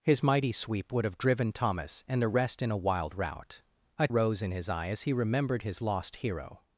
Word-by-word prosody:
His 150 -5 +4
mighty 135 -2 +4
sweep 110 0 0
would 120 -2 +1
have 100 -5 -4
driven 125 -3 +3
Thomas 105 -8 -2
and 130 -1 0
the 115 - +4
rest 125 +2 +1
in 115 - 0
a 105 - 0
wild 90 -5 -1
rout. - - -6 0.4
A - - +5
rose 110 -3 +2
in 100 -4 -2
his 90 -2 -4
eye 85 +2 -2
as 105 - -1
he 145 - 0
remembered 125 +1 +1
his 105 -2 -5
lost 100 -5 -1
hero. - - -6
110 Hz, 220 wpm, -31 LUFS, 95-125 Hz, 0.4 s, A